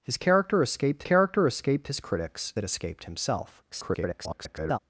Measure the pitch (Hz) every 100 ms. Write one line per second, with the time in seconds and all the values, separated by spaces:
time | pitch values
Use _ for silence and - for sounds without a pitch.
0 | - 120 - 190 190 202 131 - 139 147
1 | - 180 190 - 156 - - 139 - 143
2 | - 85 82 - - - 98 - 82 85
3 | - 82 - 117 - - _ - - -
4 | 87 - - - - - 120 131